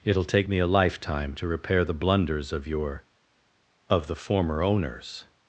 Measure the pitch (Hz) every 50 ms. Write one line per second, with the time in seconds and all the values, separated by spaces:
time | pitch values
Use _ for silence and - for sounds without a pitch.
0 | _ 107 98 95 90 - - 101 98 101 98 92 90 87 95 98 92 87 - -
1 | - - 76 73 71 69 69 - 90 85 82 78 - - 95 90 87 78 85 73
2 | 82 92 98 101 90 78 78 76 71 - 85 73 69 76 78 76 76 71 69 69
3 | _ _ _ _ _ _ _ _ _ _ _ _ _ _ _ _ _ _ 101 87
4 | 76 - 85 - - - 104 98 87 80 78 78 87 98 104 104 82 67 - -
5 | - - - - - _ _ _ _